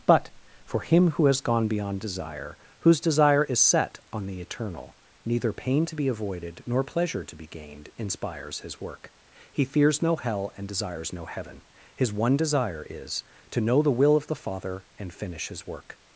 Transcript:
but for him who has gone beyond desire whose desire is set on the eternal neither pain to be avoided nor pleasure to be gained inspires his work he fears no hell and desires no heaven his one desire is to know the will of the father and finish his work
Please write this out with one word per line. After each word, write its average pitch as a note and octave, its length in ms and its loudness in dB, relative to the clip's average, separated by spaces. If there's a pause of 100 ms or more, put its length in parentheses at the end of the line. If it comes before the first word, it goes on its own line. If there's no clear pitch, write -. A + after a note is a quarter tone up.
but - 260 6 (340)
for - 160 -2
him F3 300 6
who D3+ 140 2
has C3+ 160 4
gone A#2 260 2
beyond G2+ 320 -2
desire D#2 580 -8 (240)
whose E3 200 6
desire D3 420 4
is B2+ 160 -2
set - 420 2 (140)
on G2+ 140 -4
the F#2 140 -6
eternal F2 540 -8 (300)
neither A#2 280 0
pain C#3 340 0
to - 80 -10
be D3 120 -2
avoided F#2+ 580 -4
nor B2+ 180 2
pleasure D#3+ 400 -2
to - 120 -12
be D#2+ 120 -12
gained D2+ 500 -14
inspires D#2+ 640 -6
his - 180 -12
work - 340 -12 (380)
he C#3+ 140 0
fears D3 380 2
no E3 120 2
hell G#2 420 -4
and G2 100 -8
desires F#2 460 -6
no F2 120 -8
heaven C#2+ 380 -12 (320)
his A2+ 180 0
one A#2 240 2
desire B2+ 520 0
is C#2+ 340 -8 (280)
to A#2 100 0
know A#2+ 200 4
the D3 100 4
will C#3+ 260 4
of - 100 0
the - 80 -4
father F#2+ 500 -6 (140)
and F#2+ 140 -8
finish F2+ 360 -8
his - 180 -12
work D#2+ 320 -12 (160)